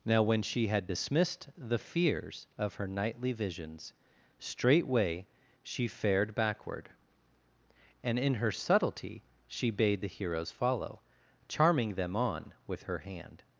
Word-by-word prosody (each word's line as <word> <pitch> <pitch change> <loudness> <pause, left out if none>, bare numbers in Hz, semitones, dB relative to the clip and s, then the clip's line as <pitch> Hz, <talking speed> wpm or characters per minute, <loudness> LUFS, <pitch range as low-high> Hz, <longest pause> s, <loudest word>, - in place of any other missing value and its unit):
Now 110 0 +5
when 110 0 +3
she 115 +1 0
had 100 -3 0
dismissed 165 - 0
the 120 -2 -1
fears 170 -3 -1
of 105 -4 -2
her 100 +2 -4
nightly 115 +6 -2
visions, 85 -8 -6 0.5
straightway 120 - +3 0.4
she 120 - -2
fared 105 -1 +1
backward, 110 -2 -2 1.1
and 120 0 +1
in 135 +1 +2
her 110 -1 +1
subtlety - - +1 0.2
she 115 - -1
bade 105 -2 +2
the 100 - -3
heroes 85 -4 -4
follow, 125 +6 -1 0.5
charming 150 - +4
them 90 -1 -3
on 120 -1 -1
with - - -6
her - - -3
hand. 95 -3 -12
110 Hz, 130 wpm, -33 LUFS, 95-125 Hz, 1.1 s, Now